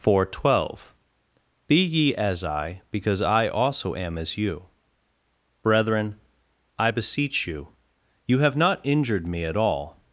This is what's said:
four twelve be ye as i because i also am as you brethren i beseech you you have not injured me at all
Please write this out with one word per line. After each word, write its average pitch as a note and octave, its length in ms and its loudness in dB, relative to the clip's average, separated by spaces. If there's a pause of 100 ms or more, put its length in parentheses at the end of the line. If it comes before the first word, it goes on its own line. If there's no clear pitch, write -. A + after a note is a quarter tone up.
four G2 240 4
twelve - 680 -2 (720)
be F3 180 4
ye D#3+ 300 2
as F#2+ 280 -2
i D#2+ 460 -6
because G2+ 320 0
i G#2+ 260 2
also A#2 460 -2
am E2+ 240 -6
as E2 180 -6
you G#2 280 -4 (1000)
brethren A2 540 2 (640)
i A2+ 100 2
beseech A#2 600 -2
you D2+ 240 -10 (520)
you B2+ 140 2
have C#3+ 160 2
not F3 300 2
injured A#2+ 420 0
me E2+ 160 -4
at E2 140 -4
all D#2 420 -2 (140)